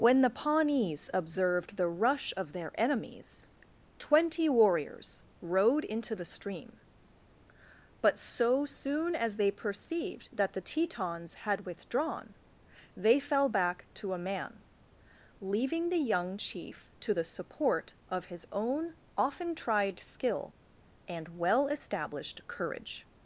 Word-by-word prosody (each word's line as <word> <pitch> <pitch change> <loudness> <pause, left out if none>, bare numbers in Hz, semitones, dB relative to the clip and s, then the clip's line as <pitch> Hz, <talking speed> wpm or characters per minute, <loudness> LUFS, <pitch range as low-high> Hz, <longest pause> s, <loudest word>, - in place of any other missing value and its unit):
When 250 +3 +8
the 255 -2 +6
Pawnees 285 - +2
observed 180 +3 +1
the 180 -2 +3
rush 230 +12 +2
of 185 -6 -4
their 170 -4 -5
enemies, 240 +2 -1 0.5
twenty 320 +1 +4
warriors 205 - +3 0.2
rode 195 - +3
into 220 +1 -2
the 175 -4 -7
stream; 200 +3 -7 1.2
but - - +5
so 255 +4 +2
soon 300 +4 -1
as 230 -9 0
they 205 -2 +3
perceived 215 +13 -4
that 200 -3 +1
the 190 - -3
Tetons 185 - -3
had 205 -2 0
withdrawn, 245 - -3 0.6
they 230 +5 +6
fell 280 -1 +3
back 180 -7 0
to 195 -2 -4
a 175 -1 -4
man, 195 0 -4 0.8
leaving 265 - 0
the 350 -2 +2
young 185 -8 +1
chief 205 - -6
to 215 - +1
the 165 -3 -1
support 180 - -1 0.2
of 180 -1 -4
his 175 - -6
own 280 +11 -1 0.2
often 335 +6 0
tried 205 - +1
skill 255 - -2 0.5
and 170 -1 -7
well 225 +11 +4
established 290 0 -3
courage. - - -5
215 Hz, 125 wpm, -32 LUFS, 180-280 Hz, 1.2 s, When